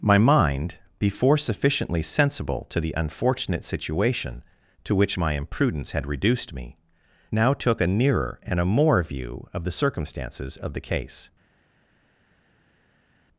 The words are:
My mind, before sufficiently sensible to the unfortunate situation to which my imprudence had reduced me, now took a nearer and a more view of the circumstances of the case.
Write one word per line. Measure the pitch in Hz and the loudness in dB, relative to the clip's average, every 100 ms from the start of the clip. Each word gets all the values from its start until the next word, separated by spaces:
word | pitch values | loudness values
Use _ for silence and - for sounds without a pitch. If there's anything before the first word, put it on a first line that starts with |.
My | 107 101 | 6 6
mind, | 117 151 78 69 82 - - _ | 6 6 4 0 -4 -8 -20 _
before | 101 - 131 147 | -2 2 2 4
sufficiently | - - - - - 85 | 0 0 0 0 -2 0
sensible | 78 - 143 - 71 64 - | 0 2 0 0 -2 -4 -4
to | - | -4
the | 80 78 | -2 -2
unfortunate | 78 - 120 123 - 87 | -4 0 -2 0 -4 -4
situation | - - - 80 113 117 - 60 - _ _ _ | -4 -6 -4 0 0 -2 -6 -12 -16 _ _ _
to | - | 0
which | 98 101 - | 2 2 2
my | 82 | 0
imprudence | 73 71 - 135 80 65 | 0 -4 -2 0 0 -4
had | 80 69 | -4 -4
reduced | 69 101 123 - | 0 0 0 -4
me, | 67 58 - _ _ _ _ _ | -10 -12 -16 _ _ _ _ _
now | 107 117 | 2 2
took | 139 123 113 | 2 0 2
a | 90 | 2
nearer | 101 135 98 62 - | 2 2 2 -2 -6
and | - 87 | -4 0
a | 90 | 2
more | 113 156 110 | 2 4 4
view | 80 69 62 62 - | 0 -6 -8 -10 -8
of | - | -6
the | 85 | -4
circumstances | - 139 95 76 - 62 - 67 - | 0 -2 -2 -6 -6 -8 -8 -8 -6
of | - | -6
the | 73 | -8
case. | - 76 - - - _ _ _ _ _ _ _ _ _ _ _ _ _ _ _ _ _ _ _ _ | -4 -4 -4 -10 -12 _ _ _ _ _ _ _ _ _ _ _ _ _ _ _ _ _ _ _ _